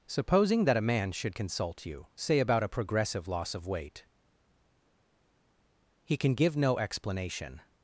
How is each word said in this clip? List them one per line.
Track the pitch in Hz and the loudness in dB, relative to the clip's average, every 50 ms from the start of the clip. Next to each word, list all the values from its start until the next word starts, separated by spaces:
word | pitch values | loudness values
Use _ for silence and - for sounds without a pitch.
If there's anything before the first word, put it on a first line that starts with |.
| _ | _
Supposing | - - - 131 - 180 196 208 190 226 233 208 | -4 -4 -4 2 4 4 4 6 4 4 4 4
that | 143 120 | 4 4
a | 113 107 | 4 4
man | 117 120 110 98 98 | 2 2 2 0 -2
should | 90 - - 107 92 | -4 -4 -6 -6 -4
consult | - 107 90 - - 92 85 - - - | -4 -6 -4 -2 -4 -4 -4 -4 -8 -10
you, | 85 73 69 - - _ | -10 -10 -10 -14 -18 _
say, | - - - 156 143 | -10 -2 2 2 2
about | 127 113 117 113 | 4 4 2 2
a | 107 | 2
progressive | 98 - - 104 - 107 110 107 - - 98 82 | 0 -2 -4 -4 0 0 0 0 0 -2 -6 -4
loss | 95 90 85 85 - - | -2 -4 -4 -4 -4 -8
of | 92 82 | -8 -4
weight. | 92 95 85 73 73 _ - - _ _ _ _ _ _ _ _ _ _ _ _ _ _ _ _ _ _ _ _ _ _ _ _ _ _ _ _ _ _ _ _ _ _ _ _ _ _ _ _ | -4 -4 -4 -4 -8 _ -20 -20 _ _ _ _ _ _ _ _ _ _ _ _ _ _ _ _ _ _ _ _ _ _ _ _ _ _ _ _ _ _ _ _ _ _ _ _ _ _ _ _
He | - 151 | -4 -2
can | - - 135 131 | 2 2 0 4
give | 110 156 170 147 | 4 2 2 4
no | 147 143 131 123 | 2 2 2 2
explanation. | - 110 - - - - 104 95 95 92 87 - - - 65 67 - - _ _ _ | 0 -2 -4 -6 -6 -4 -4 -4 -4 -4 -6 -6 -8 -10 -10 -12 -16 -20 _ _ _